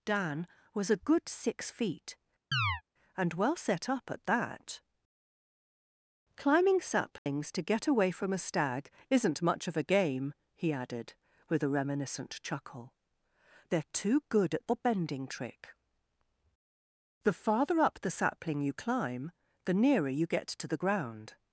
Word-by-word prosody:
(Dan 180 -6 -1 0.3
was 205 -4 -2
a 215 - +5
good 315 - +3
six - - -4
feet, - - -5 1.0
and 180 -3 0
well 210 - +2
set 210 - -1
up 265 -1 -2
at - - -8
that.) - - -1 1.5
"Climbing 355 +6 +5
saplings 145 - -2
to 185 - -2
get 215 +6 0
away 215 -11 +5
from 195 +2 -2
a 190 - -1
stag 145 -8 -1 0.2
isn't 205 - +3
much 175 +2 +1
of 170 - -4
a 155 - +1
game," 145 -8 +2 0.2
he 165 -2 -1
added, 125 -4 -7 0.4
with 160 -2 +2
a 145 - +2
reminiscent 140 -1 -3
chuckle; 120 +2 -9 0.8
"they're 165 -4 0
too 250 +9 +3
good 190 -7 +3
at - - -3
the 235 - +3
bending 170 - -1
trick. - - -10 1.5
The - - +5
farther 280 +9 +2
up 295 - +4
the 195 - -1
sapling 155 -3 -1
you 140 0 0
climb, 165 - -3 0.3
the 185 - +1
nearer 220 - +5
you 160 +5 0
get - - -1
to - - -6
the 160 - -2
ground." 120 - -2
180 Hz, 145 wpm, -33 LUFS, 145-220 Hz, 1.5 s, a